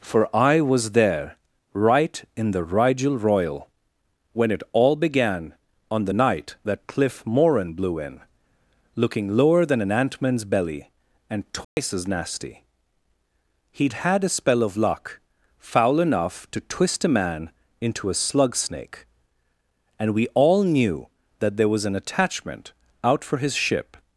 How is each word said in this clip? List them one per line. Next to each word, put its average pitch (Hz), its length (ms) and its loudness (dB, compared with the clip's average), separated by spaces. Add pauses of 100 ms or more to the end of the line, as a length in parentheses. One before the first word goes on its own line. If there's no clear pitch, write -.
For - 340 0
I 139 260 6
was 127 300 0
there, 90 460 2 (360)
right 120 480 2 (140)
in 110 160 -2
the 90 120 -2
Rigel 127 540 0
Royal, 95 520 0 (640)
when 113 180 0
it 95 120 -4 (100)
all 127 220 6
began 123 580 -2 (360)
on 110 160 -2
the 95 80 -2
night 104 440 0 (100)
that 101 220 -4
Cliff - 400 -2
Moran 117 460 2
blew 87 260 -4
in, 67 220 -10 (760)
looking 110 420 -2
lower 160 300 4
than 131 140 0
an 98 100 -2
antman's 127 540 -2
belly 90 460 -4 (380)
and 107 240 -8
twice - 400 -8
as 90 140 -4
nasty. 85 560 -8 (1080)
He'd - 320 -4
had 190 200 0
a 185 40 -2
spell 120 340 0
of 101 140 -2
luck - 440 -2 (360)
foul 123 420 2
enough 107 520 -2
to 107 100 -8
twist - 420 -4
a - 60 0
man 85 400 -2 (320)
into 113 280 -4
a 90 60 -2
slug 135 400 0
snake - 500 -10 (920)
and 107 140 0
we 113 220 2
all 170 280 4
knew 117 440 2 (320)
that 101 180 -2
there 110 100 4
was 107 160 0
an 101 120 -2
attachment - 760 -4 (320)
out 131 200 2
for - 140 -4
his 131 180 -4
ship. - 420 -4 (200)